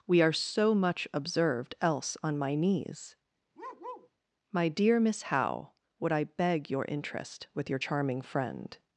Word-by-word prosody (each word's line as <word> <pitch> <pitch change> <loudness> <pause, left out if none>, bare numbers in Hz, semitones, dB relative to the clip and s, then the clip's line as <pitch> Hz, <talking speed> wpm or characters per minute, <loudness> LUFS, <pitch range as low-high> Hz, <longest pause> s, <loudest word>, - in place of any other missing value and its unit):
We 175 -2 +7
are 160 0 +6
so 215 +7 +3
much 180 -5 +1
observed 150 -4 0
else 165 -5 0
on 155 -2 -1
my 140 0 -1
knees, 185 +6 -1 1.4
my 175 -4 +2
dear 210 +8 +4
Miss 220 -1 +2
Howe, - - -1 0.3
would 165 - -1
I 150 -1 +2
beg 165 -1 -1
your 135 0 -1
interest 145 0 -7
with 145 - -5
your 135 - -1
charming 135 -1 -1
friend. 130 -4 -5
160 Hz, 145 wpm, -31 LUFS, 145-180 Hz, 1.4 s, We